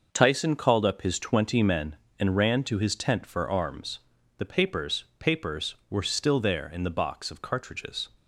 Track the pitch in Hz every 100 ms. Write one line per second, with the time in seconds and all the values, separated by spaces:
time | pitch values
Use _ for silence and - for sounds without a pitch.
0 | _ - 127 135 160 147 - 113 104 -
1 | 92 - - 113 104 120 104 85 76 -
2 | _ _ 98 95 107 123 135 101 104 -
3 | - 110 - - 82 95 80 65 - -
4 | _ _ _ _ - - 190 85 73 -
5 | - _ - 160 82 78 - - _ 101
6 | - - 147 139 107 82 73 85 90 82
7 | 76 69 - - - 127 - - - -
8 | - _